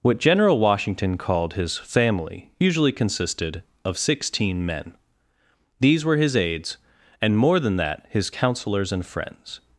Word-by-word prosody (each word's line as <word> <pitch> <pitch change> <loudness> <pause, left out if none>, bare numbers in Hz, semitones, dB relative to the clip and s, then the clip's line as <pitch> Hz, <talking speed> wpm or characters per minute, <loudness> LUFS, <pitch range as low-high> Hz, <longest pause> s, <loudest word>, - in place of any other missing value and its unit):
What 120 -2 +3
General 185 - +5
Washington 100 -3 +1
called 85 -2 -2
his 85 -4 -3
"family" 115 -9 -1
usually 165 -6 +3
consisted 90 -8 -3 0.2
of - - -3
sixteen 90 -4 -1
men. 80 -4 -7 0.8
These 150 +5 +5
were 160 -1 +2
his 150 -3 +2
aides, 85 -6 -1 0.4
and 110 -1 +3
more 160 +11 +5
than 110 - -1
that, 75 -4 -3
his 100 -3 -2
counselors 105 -7 -2
and 90 -1 -4
friends. - - -10
105 Hz, 140 wpm, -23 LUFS, 90-130 Hz, 0.8 s, General